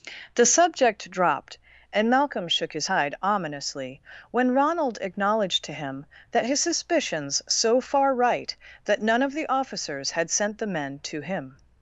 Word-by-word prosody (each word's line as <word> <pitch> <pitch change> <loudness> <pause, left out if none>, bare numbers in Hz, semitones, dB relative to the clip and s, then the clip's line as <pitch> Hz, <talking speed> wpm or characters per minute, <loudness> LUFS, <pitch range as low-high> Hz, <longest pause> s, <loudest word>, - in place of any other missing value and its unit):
The 240 0 +6
subject 250 - +4
dropped, 180 -2 -1 0.3
and 215 +3 +2
Malcolm 255 -7 +1
shook 165 0 +1
his 155 -2 -2
hide 150 -6 0
ominously 145 -8 -3 0.3
when 250 +2 +2
Ronald 285 -3 +1
acknowledged 200 0 0
to 155 - -9
him 140 -1 -9 0.2
that 235 -1 +1
his 280 +2 +1
suspicions 275 - 0
so 235 +3 +4
far 275 +1 +2
right 245 -3 0 0.3
that 205 0 0
none 225 +4 +3
of 275 0 -2
the 310 -2 -4
officers 205 - -3
had 165 -1 -2
sent 210 +2 0
the 225 - -4
men 140 -6 -6
to 155 0 -8
him. 140 -6 -8
205 Hz, 155 wpm, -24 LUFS, 155-255 Hz, 0.3 s, The